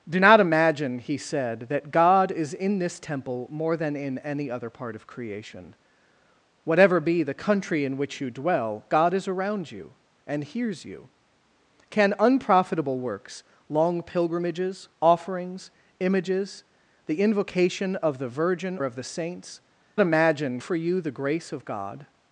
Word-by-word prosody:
"Do 185 +4 0
not 215 +3 +11
imagine," 160 -7 +3
he 125 +4 -5
said, 125 -6 -4
"that 145 +3 -5
God 185 +4 +6
is 160 -6 -5
in 195 +1 -2
this 175 0 -4
temple 130 -6 -7
more 160 +2 -2
than 155 -3 -3
in 140 -2 -6
any 145 -1 -6
other 120 -1 -8
part 115 -2 -11
of 110 - -17
creation. 105 -6 -13 0.9
Whatever 180 +3 +6
be 170 +2 +1
the 140 -2 -6
country 190 -7 0
in 135 0 -4
which 140 0 -5
you 135 -3 -6
dwell, 115 -6 -2
God 165 +2 +4
is 195 0 -2
around 190 -4 -4
you, 100 - -16 0.3
and 145 +2 -5
hears 205 - -6
you... - - -16 0.8
Can 205 -1 +4
unprofitable 185 - +3
works, 110 -6 -9 0.2
long 165 +3 +1
pilgrimages, 175 +2 -3
offerings, 180 +3 +1 0.3
images, 190 +1 -1 0.4
the 155 - -3
invocation 190 -2 +1
of 155 -6 -1
the 130 -1 -6
Virgin 180 +7 -2
of 130 -2 -4
the 130 - -9
saints, 170 +4 -9 0.4
imagine 160 -7 +3
for 150 +9 -5
you 170 +3 -1
the 155 -6 -6
grace 145 +6 -4
of 145 -5 -9
God? 100 -3 -10
165 Hz, 150 wpm, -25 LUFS, 140-185 Hz, 0.9 s, not